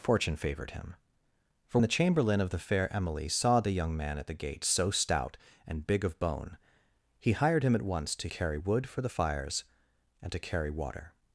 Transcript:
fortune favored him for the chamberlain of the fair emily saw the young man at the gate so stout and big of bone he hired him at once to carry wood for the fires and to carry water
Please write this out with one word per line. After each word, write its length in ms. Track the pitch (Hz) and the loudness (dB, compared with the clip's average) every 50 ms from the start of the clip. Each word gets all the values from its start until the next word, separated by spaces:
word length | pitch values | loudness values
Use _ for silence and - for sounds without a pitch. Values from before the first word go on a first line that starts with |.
fortune 340 | - - 117 101 - 90 76 | 4 4 2 4 2 0 -2
favored 360 | - - 73 71 - - - | -2 -2 -4 -4 -4 -8 -8
him 240 | - - - - - _ _ _ _ _ _ _ _ _ _ _ _ _ _ | -8 -10 -10 -12 -14 _ _ _ _ _ _ _ _ _ _ _ _ _ _
for 120 | _ - 123 | _ 4 4
the 60 | 117 | 4
chamberlain 520 | 113 - - 170 180 180 160 123 107 104 101 | 4 4 4 4 6 6 6 4 4 4 4
of 120 | 95 90 | 2 2
the 80 | - 87 | 0 -4
fair 340 | - - 104 95 92 - - | 0 0 2 2 2 0 0
emily 340 | 104 92 85 78 73 76 | -2 -2 -2 -2 -4 -4
saw 320 | 73 - - - 123 120 120 | -2 -2 2 4 6 4 6
the 120 | 107 101 | 4 2
young 240 | 98 90 82 82 80 | 0 0 0 0 -2
man 240 | 78 76 73 73 73 | -2 -2 -4 -4 -6
at 80 | 69 | -6
the 60 | - 80 | -8 -8
gate 280 | 78 73 71 69 - - | -6 -6 -8 -6 -4 -2
so 280 | - - - 87 98 | 0 2 2 2 0
stout 440 | 98 - - - 82 73 64 - - - - - - _ _ | 0 -2 0 0 0 0 0 -4 -8 -14 -20 -20 -20 _ _
and 220 | - 82 78 76 | -6 -6 -6 0
big 160 | - 104 101 - | 0 0 2 0
of 160 | 90 82 _ | -2 -2 _
bone 380 | 87 85 73 - 71 - - - _ _ _ _ _ _ _ _ _ _ _ | -2 -2 -2 -2 -6 -10 -14 -18 _ _ _ _ _ _ _ _ _ _ _
he 140 | _ - 120 | _ 0 0
hired 320 | 104 - 139 156 165 156 135 | 2 4 2 2 4 4 4
him 120 | 131 120 | 4 2
at 60 | 107 | 2
once 340 | - 98 90 80 73 - - | 2 0 -2 -2 -2 -4 -6
to 120 | - - | -6 -8
carry 320 | 85 - - 90 80 76 | -10 -4 -2 -2 -2 -2
wood 320 | 76 95 98 104 123 135 131 | -2 0 0 0 0 0 -4
for 120 | - - | -6 -6
the 80 | 127 123 | -6 -4
fires 560 | - - 87 78 73 69 69 69 - - - _ _ _ _ _ _ _ _ _ _ _ | -2 0 0 0 0 -2 -4 -6 -6 -8 -8 _ _ _ _ _ _ _ _ _ _ _
and 80 | - 87 | -10 -8
to 80 | - 87 | -8 -6
carry 320 | - - - 85 78 76 | -6 -2 -2 -2 0 -2
water 420 | 76 78 76 65 - - - - _ _ _ _ | -2 -4 -4 -4 -6 -10 -14 -16 _ _ _ _